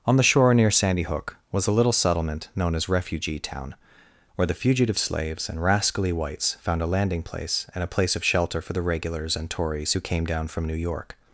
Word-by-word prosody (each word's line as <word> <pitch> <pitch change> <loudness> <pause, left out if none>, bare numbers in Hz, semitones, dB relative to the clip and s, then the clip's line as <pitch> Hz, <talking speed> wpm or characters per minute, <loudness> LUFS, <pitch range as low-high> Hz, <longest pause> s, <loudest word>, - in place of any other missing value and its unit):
On 125 +2 +6
the 130 - +5
shore 125 0 +7
near 110 -3 +6
Sandy 95 -4 +4
Hook 80 - -6
was 100 -1 0
a - - +3
little 120 +3 +4
settlement 85 -7 +1
known 85 -3 -1
as 80 +2 -2
Refugee 85 -4 -2
Town, 70 -2 -9 0.6
where - - +1
the - - -2
fugitive 125 -5 +2
slaves 80 -6 -2
and 80 - -8
rascally 95 0 +2
whites 80 -4 -2
found 85 -1 -2
a 80 - -1
landing 95 -1 0
place - - -4
and 90 - -4
a - - -3
place 90 +1 +1
of - - -4
shelter 85 -2 +1
for - - -9
the 90 - -2
regulars 80 -2 -2
and 80 - -7
Tories 80 -3 -1
who 95 - +2
came 85 -2 -3
down 80 -1 -3
from 80 +1 -6
New 80 0 -4
York. 85 -1 -6
85 Hz, 215 wpm, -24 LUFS, 80-95 Hz, 0.6 s, shore